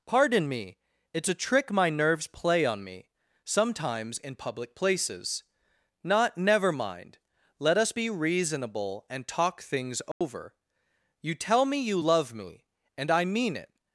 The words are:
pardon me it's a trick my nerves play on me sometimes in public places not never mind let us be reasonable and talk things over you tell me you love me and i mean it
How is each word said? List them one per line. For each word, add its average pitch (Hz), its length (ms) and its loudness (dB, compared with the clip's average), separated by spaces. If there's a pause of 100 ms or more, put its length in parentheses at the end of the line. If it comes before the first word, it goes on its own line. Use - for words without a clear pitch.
pardon 233 440 4
me 110 280 -6 (340)
it's 165 160 -2
a 185 60 2
trick 269 360 0
my 190 200 4
nerves 156 360 0
play 170 380 0
on 110 180 0
me 92 280 -16 (340)
sometimes 127 760 -2
in 135 160 -10
public 117 380 -8
places 165 680 -2 (580)
not 208 360 0
never 190 340 4
mind 92 460 -8 (400)
let 160 200 4
us 220 140 2
be 226 200 -4
reasonable 147 1000 -2
and 131 160 -8
talk - 360 0
things 127 460 -4
over 113 460 -6 (680)
you 160 120 -4
tell 240 320 2
me 277 140 -2
you 208 200 0
love 160 360 4
me 92 320 -14 (320)
and 147 120 -2
i 165 140 4
mean 202 320 0
it - 160 -12 (220)